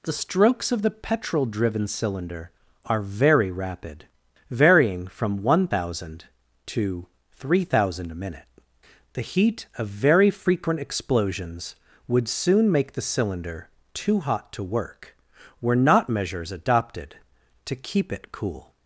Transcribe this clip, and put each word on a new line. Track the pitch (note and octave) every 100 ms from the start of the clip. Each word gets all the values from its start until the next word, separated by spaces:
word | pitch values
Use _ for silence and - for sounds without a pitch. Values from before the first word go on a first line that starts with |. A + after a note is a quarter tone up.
The | -
strokes | - - F#3 G#3+ B3 -
of | A#3
the | G#3
petrol | - - A3+ - D#3+
driven | B2+ G#2 A#2 G#2+ G#2
cylinder | - A2 F#2+ F2 E2+ E2 _ _ _ -
are | A2
very | G2 G2+ C#3+ D3 F#2+
rapid, | F2+ F#2 F2+ E2 D#2 - _ _ _ _
varying | B2 D3+ F3+ A#2 F2+ F#2
from | - G#2+ G2+
one | G#2+ E3+ F#3
thousand | G2 F2 E2+ E2+ D#2+ - _ _ _ -
to | - G2+ F2+ F2+ _ _
three | _ C3 F#3
thousand | F3 A#2+ G2 E2+ E2+
a | E2
minute. | F#2+ D#2+ _ _ _ _ _ _ _
The | -
heat | A#2 F#3 A3 A3+ - -
of | G#2+
very | G2+ C3 F3 G3+
frequent | G3 - F3+ - E3
explosions | C#3 - - B2 G2+ F#2 F2 E2+ - - _ _ -
would | B2 A#2
soon | - - G3 A3
make | D3+ C3+
the | -
cylinder | - - G#2+ F#2 E2+ E2 - _ _
too | - - G#3
hot | C3+ A2 _
to | -
work | F#2+ A2+ D#2+ - - _ _ _ - _
were | A#2 B2
not | C3+ G3+ -
measures | G#2+ F2+ F2+ E2
adopted | F#2 - A#2+ A2+ F2 C#2+ - _ _ _ _
to | -
keep | B2+ - G3+ F#3
it | F#2+ -
cool. | - G2+ C#2 - _